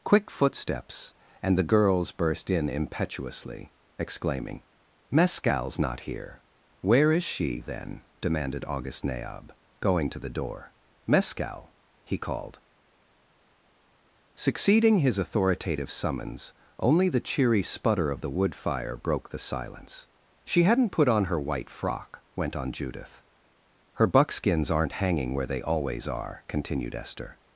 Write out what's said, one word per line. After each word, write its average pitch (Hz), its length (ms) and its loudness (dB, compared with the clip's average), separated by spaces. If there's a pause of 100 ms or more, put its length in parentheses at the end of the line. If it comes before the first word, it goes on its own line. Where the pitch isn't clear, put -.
Quick 208 280 4
footsteps, - 800 -2 (280)
and 95 160 4
the 87 140 2
girls 98 400 4
burst 80 380 -2
in 82 180 2
impetuously, 64 1040 -6 (280)
exclaiming: 62 640 -4 (480)
"Mescal's 113 640 2
not 64 240 0
here!" 52 400 -10 (400)
"Where 135 300 4
is 170 120 2
she, 62 380 -2
then?" 53 400 -8 (180)
demanded 71 460 -2
August 67 400 -6
Naab, 57 460 -6 (280)
going 87 300 2
to - 100 -8
the 64 100 -8
door. 60 440 -6 (320)
"Mescal!" 80 680 0 (300)
he 98 140 -4
called. 53 420 -6 (1800)
Succeeding 214 640 4
his 127 200 4
authoritative 90 720 0
summons 62 600 -4 (280)
only 170 280 4
the 135 180 0
cheery 117 380 2
sputter 92 460 0
of 69 120 -4
the 71 80 -4
wood 87 260 0
fire 62 420 -4
broke 73 320 -2
the 73 100 -8
silence. - 680 -8 (380)
"She 175 180 4
hadn't 226 280 4
put 143 180 4
on 107 160 4
her 82 140 0
white 69 300 -4
frock," - 540 -6 (120)
went 76 200 -2
on 65 180 -2
Judith. 62 480 -8 (720)
"Her 113 140 4
buckskins 87 640 2
aren't 80 220 2
hanging 73 420 0
where 67 120 -2
they 64 140 -2
always 69 460 -2
are," 53 400 -6
continued 67 480 -4
Esther. 57 420 -10 (180)